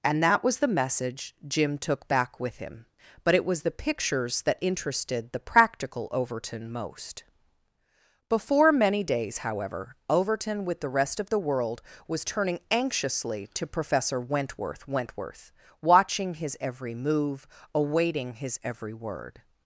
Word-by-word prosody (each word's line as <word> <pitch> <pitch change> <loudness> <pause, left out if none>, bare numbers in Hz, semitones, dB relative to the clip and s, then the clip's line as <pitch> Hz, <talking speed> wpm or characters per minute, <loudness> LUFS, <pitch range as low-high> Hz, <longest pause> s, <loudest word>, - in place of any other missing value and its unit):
And 155 +2 +2
that 205 +5 +6
was 250 0 +2
the 290 - +4
message 130 - -1
Jim 145 0 +1
took 145 -2 -3
back 125 -3 +1
with 125 -3 -5
him, 115 0 -12 0.4
but 170 +1 +6
it 185 - +4
was 180 -4 -1
the 165 - +1
pictures 135 - -1
that - - +2
interested 135 -9 -2
the 125 - -5
practical 225 - +4
Overton 115 -2 -5
most. 120 0 -8 1.0
Before 280 +8 +6
many 205 -7 +4
days, 120 - -2
however, 105 +2 -6
Overton, 210 +1 +1
with 175 -2 -3
the 145 - -4
rest 135 +6 +1
of 205 -1 -4
the 215 - +2
world, 125 - -2 0.3
was 160 0 -2
turning 180 -5 -1
anxiously 140 - 0
to 170 - -3
Professor 135 -5 0
Wentworth 140 +2 -4
Wentworth, 135 -4 -6 0.3
watching 180 +2 +5
his 155 -3 -4
every 125 -2 -6
move, 145 +1 -1 0.3
awaiting 150 -4 +1
his 130 +1 -5
every 110 -2 -7
word. 110 -2 -10
145 Hz, 145 wpm, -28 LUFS, 125-185 Hz, 1.0 s, that